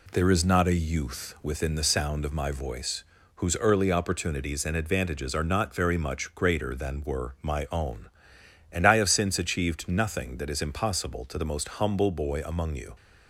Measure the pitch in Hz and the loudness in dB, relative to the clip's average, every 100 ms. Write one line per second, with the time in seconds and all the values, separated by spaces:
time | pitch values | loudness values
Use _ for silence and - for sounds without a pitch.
0 | - 101 92 90 90 92 90 87 80 80 | -2 2 6 6 6 6 6 4 2 0
1 | 67 - - - 73 76 82 78 76 - | -2 -8 -12 -8 -6 -2 -2 0 2 2
2 | 73 76 73 76 69 67 65 60 - - | 0 -2 -2 -2 -4 -4 -6 -6 -6 -8
3 | - _ - - 90 85 110 101 98 87 | -12 _ -20 -4 -2 2 4 4 4 2
4 | 85 90 87 71 71 73 - 82 78 95 | 0 -2 -2 -2 -4 -4 -2 -2 0 0
5 | 90 71 67 78 82 95 - - 87 87 | 0 -2 -4 -2 0 0 0 0 2 2
6 | 73 64 - - 90 80 65 65 69 69 | -2 -4 -8 0 2 2 -2 -6 -6 -6
7 | 71 65 62 - 78 73 71 85 76 55 | -4 -4 -6 -6 -4 -2 -2 -2 -2 -6
8 | - _ - - - - - 87 95 110 | -14 _ -20 -20 -20 -20 -8 4 6 6
9 | 98 - 101 95 87 - 87 82 - 90 | 4 2 2 0 -2 0 0 -2 -2 0
10 | 107 - 64 64 71 73 76 - 110 90 | 0 -4 -6 -6 -4 -4 -4 -2 -2 -2
11 | 73 - 62 - 78 73 - - 104 98 | -4 -8 -8 -4 -2 -2 -6 0 0 4
12 | 101 82 73 73 78 85 80 69 53 - | 2 2 -2 -2 -2 -4 -2 -4 -8 -18
13 | - - | -20 -20